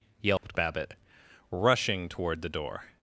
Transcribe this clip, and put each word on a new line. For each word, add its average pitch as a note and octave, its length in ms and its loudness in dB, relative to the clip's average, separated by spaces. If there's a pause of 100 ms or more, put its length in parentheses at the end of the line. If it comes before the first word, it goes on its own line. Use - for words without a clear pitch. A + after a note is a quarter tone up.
(180)
yelped - 380 2
Babbitt, D#2+ 400 -2 (560)
rushing G2 560 2
toward E2+ 320 -4
the E2+ 80 -6
door. D2 360 -6 (200)